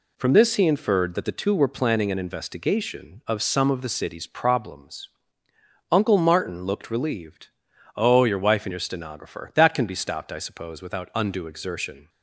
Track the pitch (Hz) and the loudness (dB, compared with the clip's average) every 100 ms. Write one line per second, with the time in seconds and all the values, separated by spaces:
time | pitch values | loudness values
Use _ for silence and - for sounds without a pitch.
0 | _ _ 127 165 233 - 175 143 - 95 | _ _ 4 6 6 4 2 2 2 0
1 | 90 90 - - 202 196 139 - 120 110 | 0 -2 -6 -4 -2 2 0 0 0 2
2 | 101 95 90 82 - - 147 214 - 69 | 0 -2 -4 -8 -10 -6 -2 -2 -4 -12
3 | 73 92 - 107 - 143 135 131 123 - | -16 -14 -6 -4 -2 2 2 0 -4 -4
4 | 87 85 - - 123 123 104 71 71 - | -6 -6 -14 -2 0 0 -2 -16 -18 -20
5 | - _ _ _ _ _ _ _ _ 180 | -20 _ _ _ _ _ _ _ _ 2
6 | - 202 165 180 - 87 92 101 - 117 | 4 4 4 2 0 -6 -4 -4 -4 -4
7 | 151 104 80 _ - _ _ _ - - | -4 -6 -12 _ -20 _ _ _ -16 0
8 | 117 127 123 98 101 107 101 90 - 87 | 6 6 6 2 2 2 0 -6 -6 -8
9 | 80 76 - - - - 160 - 101 90 | -8 -14 -14 -16 -2 4 4 4 -2 -2
10 | - 80 - 78 - - 85 80 90 95 | -6 -6 -8 -10 -10 -10 -12 -10 -8 -8
11 | 92 113 104 92 80 80 92 85 - 69 | -4 -2 -2 -4 -8 -8 -8 -6 -8 -10
12 | 73 _ | -20 _